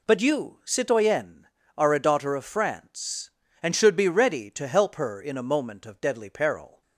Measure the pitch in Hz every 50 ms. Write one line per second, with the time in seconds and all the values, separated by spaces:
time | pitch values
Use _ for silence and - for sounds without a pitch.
0 | _ - 220 180 220 285 311 254 156 - - _ _ - - - 247 - 240 220
1 | 214 214 202 139 104 87 82 71 - _ _ _ _ _ _ - 151 147 147 143
2 | 131 151 147 143 139 143 143 139 - - - 208 214 170 107 80 _ _ _ -
3 | - - - - - - _ _ _ _ _ _ - 170 175 - 220 214 175 175
4 | 202 185 165 202 254 254 185 127 104 101 _ - 143 127 135 196 208 185 - -
5 | 147 117 101 101 120 147 135 131 123 127 147 151 127 113 104 95 - 110 98 _
6 | - 143 123 113 107 98 _ - 147 156 123 85 71 - - _ _ _ _